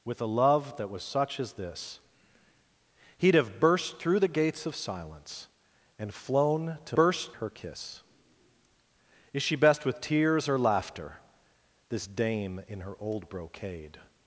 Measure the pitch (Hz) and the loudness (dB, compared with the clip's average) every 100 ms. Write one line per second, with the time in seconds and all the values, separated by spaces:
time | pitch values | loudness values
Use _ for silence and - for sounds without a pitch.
0 | - 120 113 113 135 147 139 - 101 98 | -8 -4 0 4 6 4 2 -8 -8 -8
1 | - 139 139 - 120 - 90 85 - - | -4 -2 -2 -2 -6 -6 -10 -10 -14 -16
2 | _ _ _ _ _ _ _ _ _ _ | _ _ _ _ _ _ _ _ _ _
3 | - _ 180 165 113 98 160 180 - - | -20 _ 6 6 4 2 4 4 -2 -6
4 | 170 196 190 156 156 - 160 - - 92 | 0 2 4 2 0 -2 -8 -8 -8 -8
5 | 80 78 - - - _ _ _ _ - | -10 -14 -16 -16 -18 _ _ _ _ -12
6 | 107 - - 135 147 156 165 160 - 135 | -10 -10 0 2 2 0 -4 -10 0 4
7 | 170 180 - - 110 - 85 - - - | 4 4 -8 -8 -8 -8 -14 -12 -14 -16
8 | _ _ _ _ _ _ _ _ _ _ | _ _ _ _ _ _ _ _ _ _
9 | _ _ _ 139 - 147 151 147 131 - | _ _ _ -6 -2 6 6 6 0 -4
10 | - 151 156 160 147 135 120 101 - - | 0 2 4 2 2 2 4 2 -2 -12
11 | 78 - _ _ _ _ _ _ _ 113 | -14 -16 _ _ _ _ _ _ _ -8
12 | 101 98 113 110 98 92 - 101 92 - | -6 -2 -2 -2 -4 -8 -10 -10 -10 -8
13 | 107 107 92 92 80 - 101 85 76 - | -6 -6 -8 -12 -12 -10 -10 -10 -14 -18
14 | - _ | -20 _